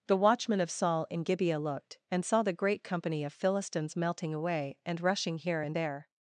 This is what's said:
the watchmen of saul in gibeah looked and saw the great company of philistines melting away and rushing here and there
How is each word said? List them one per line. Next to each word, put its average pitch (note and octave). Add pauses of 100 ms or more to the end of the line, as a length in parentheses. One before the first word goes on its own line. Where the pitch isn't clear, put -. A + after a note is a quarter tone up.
the G3
watchmen G#3
of E3+
saul E3
in E3+
gibeah F3
looked D3 (100)
and F3+
saw A3+
the G3+
great G3
company E3
of C#3+
philistines F#3+
melting E3+
away D3+
and E3+
rushing F3
here E3
and D3+
there D3+ (180)